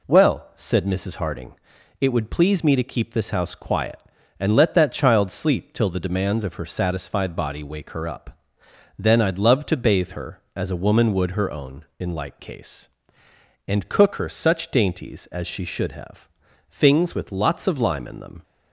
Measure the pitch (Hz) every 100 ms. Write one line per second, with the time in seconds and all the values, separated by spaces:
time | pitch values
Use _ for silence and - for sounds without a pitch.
0 | - 170 165 73 - _ - 110 90 92
1 | 98 - 80 67 62 - _ _ _ _
2 | 135 117 107 - 185 196 156 135 123 127
3 | 110 117 - 95 90 - - 87 62 -
4 | _ _ _ _ 98 110 156 175 147 -
5 | 135 110 98 - 160 110 - - 104 87
6 | 82 92 98 110 104 - 82 - 92 92
7 | - 104 95 85 73 73 71 76 - 82
8 | 82 67 - - _ _ _ - _ -
9 | 104 117 101 90 110 135 139 139 117 98
10 | 90 - 65 - _ - 90 87 98 110
11 | 117 95 92 92 101 76 65 67 - _
12 | 90 80 71 _ - 58 - - - _
13 | _ _ _ _ _ _ - 101 - -
14 | 120 - 80 - 160 170 - 131 98 87
15 | 60 69 - 85 90 - 90 - 90 76
16 | - - _ _ _ _ _ - 147 147
17 | 175 - - 95 113 175 - 147 110 73
18 | 57 53 50 82 _ _ _